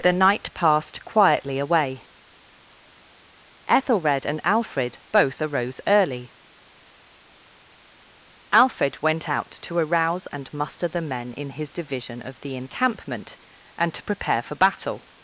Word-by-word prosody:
The 180 - +5
night 190 +3 +4
passed 155 -2 +2
quietly 140 -10 +3
away. 140 -3 0 1.6
Ethelred 165 - +3
and 155 +1 -3
Alfred 175 - 0
both 135 +3 +3
arose 130 -4 -1
early. 140 - +2 2.2
Alfred 195 - +4
went 155 +1 0
out 145 - -2
to 170 0 -3
arouse 165 +2 +1
and 140 -1 -8
muster 150 +4 -3
the 175 +1 -3
men 125 -6 -6
in 140 +2 -7
his 150 +1 -6
division 130 -7 -6
of 130 +1 -12
the 135 -2 -6
encampment, 220 - -3 0.4
and 170 0 0
to - - -2
prepare 205 -1 -1
for - - -9
battle. - - +1
155 Hz, 120 wpm, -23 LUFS, 135-175 Hz, 2.2 s, The